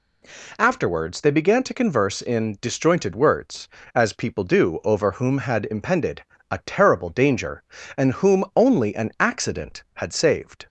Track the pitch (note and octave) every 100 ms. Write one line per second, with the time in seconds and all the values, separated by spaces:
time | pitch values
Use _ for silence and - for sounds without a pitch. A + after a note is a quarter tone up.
0 | _ _ - - - - A3+ - A2 E2
1 | D#2+ - D3 D3 D#3+ A#3+ C4 A3+ A#3+ B2+
2 | G2 - - A#2 A2 G#2 A#2 - D#3 F3
3 | G#2 F#2+ C#3+ D#2+ C2+ - - - - -
4 | A2 - A#2 - F2+ - G2 D#2+ G2 G#2
5 | G2+ F#2 B2+ C#3 C3 A2+ G#2 G#2+ A#2+ F3+
6 | G2 D2 - _ _ G2+ - - G3 F#2+
7 | F2 D#2+ C#3+ A2+ D#2+ C#2+ _ - - -
8 | C3+ - G3 F#3+ F#3+ - B3 G#3 G#2 A#2+
9 | A2 _ G#3+ - - F2 D2 - _ -
10 | F2+ - D#3+ F2+ - - -